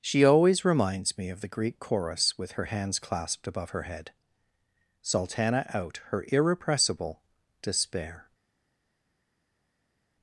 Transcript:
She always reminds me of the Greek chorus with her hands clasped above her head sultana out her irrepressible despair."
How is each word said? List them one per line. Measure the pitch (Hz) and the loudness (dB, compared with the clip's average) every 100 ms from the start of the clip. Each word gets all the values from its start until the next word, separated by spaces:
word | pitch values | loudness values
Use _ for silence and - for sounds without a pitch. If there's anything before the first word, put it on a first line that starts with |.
She | - 139 | 0 6
always | 139 151 180 185 | 8 8 6 4
reminds | 185 156 95 95 95 - | 4 4 2 0 -4 -4
me | 92 | -8
of | 92 | -6
the | 101 | -8
Greek | - 113 - | -4 -4 -4
chorus | - 110 85 87 - - | -2 -2 -2 -2 -2 -2
with | 92 | -8
her | - | -6
hands | 87 107 98 92 | -4 -4 -2 -6
clasped | - 90 82 - - | -4 -4 -4 -6 -6
above | 87 85 | -8 -6
her | 92 | -6
head | 85 82 78 _ _ _ _ _ _ _ _ _ | -8 -10 -12 _ _ _ _ _ _ _ _ _
sultana | - 104 92 - 113 127 - | -2 -2 -2 0 0 0 -2
out | 107 85 - - | -4 -4 -10 -6
her | 101 - | -6 0
irrepressible | 135 160 175 - 147 - 87 82 80 _ _ _ _ | 2 2 0 -2 0 0 -2 -6 -10 _ _ _ _
despair." | - 92 - 92 82 85 - _ _ _ _ _ _ _ _ _ _ _ _ _ _ _ _ _ _ _ | -4 -4 -4 -6 -8 -14 -20 _ _ _ _ _ _ _ _ _ _ _ _ _ _ _ _ _ _ _